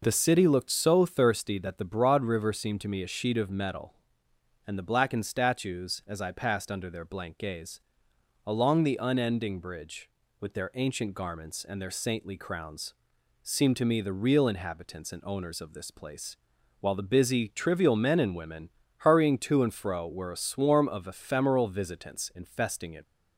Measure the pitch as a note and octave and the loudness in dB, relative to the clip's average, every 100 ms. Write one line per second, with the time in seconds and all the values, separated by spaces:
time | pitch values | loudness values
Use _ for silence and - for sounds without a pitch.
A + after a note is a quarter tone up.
0 | A#2 - - E3+ F3+ C3+ - - D#3+ F3+ | 0 2 4 6 6 4 2 0 6 6
1 | F3+ - A#2+ G#2+ - G2 F#2+ - F#2+ G#2+ | 4 4 4 4 -2 -4 -6 -8 -6 2
2 | B2 C#3+ A#2 A2+ G#2+ G#2 A2 G#2 G#2 G2 | 4 4 2 0 0 -2 -4 -4 -4 -6
3 | F2+ - B2 A#2 G2 G2 G2 E2+ - _ | -6 -4 -2 0 -2 -4 -4 -6 -14 _
4 | _ _ _ _ _ _ - G2 F2+ A#2 | _ _ _ _ _ _ -8 -8 0 2
5 | C3 A#2+ G2+ - B2 B2 G2+ F2+ F2+ - | 2 0 -4 0 0 0 -6 -8 -8 -10
6 | - G2 F#2 F2+ B2 G#2 - G2 F2+ E2+ | -8 -8 -8 -4 -2 -2 -4 -8 -8 -10
7 | E2 G2 F2 - G2+ F2 D#2+ - _ _ | -10 -10 -10 -8 -8 -8 -12 -18 _ _
8 | _ _ _ _ - A2 B2+ D#3+ D3+ B2+ | _ _ _ _ -6 0 4 4 2 0
9 | B2 B2+ A#2 A#2 G#2+ F#2 F2+ F2 D2+ - | 0 0 0 0 -2 -6 -8 -12 -12 -16
10 | - _ _ _ G2+ G#2 F#2 B2+ C3+ - | -18 _ _ _ -8 -6 -6 -2 -4 -2
11 | G#2+ F#2+ F2+ D#2+ D#2+ - - G2 F#2+ - | -6 -4 -8 -8 -10 -12 -10 -8 -8 -6
12 | - A#2+ - F#2+ - F2 D#2 D2+ - _ | -4 -4 -6 -12 -8 -8 -8 -12 -14 _
13 | _ _ _ _ - - C#3+ B2 A#2 A2+ | _ _ _ _ -8 2 2 4 2 2
14 | G2+ F#2+ A#2 D3 B2+ F#2 F#2 D#2+ - D#2+ | -2 0 4 4 4 0 -6 -10 -14 -14
15 | - F2 - G2 F2 E2 D#2+ F2 - - | -12 -12 -6 -6 -6 -10 -12 -14 -16 -14
16 | D2+ D2 - - _ _ _ _ G2+ G2 | -16 -12 -14 -16 _ _ _ _ -2 -2
17 | F#2+ C3 B2 B2+ A2+ - - F3+ E3+ G#2+ | 4 4 4 2 -2 -2 -2 4 4 6
18 | B2+ E3+ A2+ E2+ D#2+ D#2+ E2 _ _ _ | 4 4 2 -2 -8 -12 -14 _ _ _
19 | D#3 D#3+ D3+ C3 - D3 A#2 - G2+ F2+ | 6 8 6 2 2 2 2 -2 -6 -4
20 | E2+ F#2 F2+ E2+ - - C#3+ D3 C#3+ G2+ | -6 -8 -8 -6 -8 0 4 4 4 -2
21 | F2+ - - C3 C3+ C3 A2+ F#2+ F2+ F2 | -10 -14 -4 0 4 2 2 -2 -6 -8
22 | - - - F2+ F2+ - A#2 - E2+ D2+ | -12 -10 -10 -12 -12 -4 -4 -4 -10 -14
23 | - _ _ | -18 _ _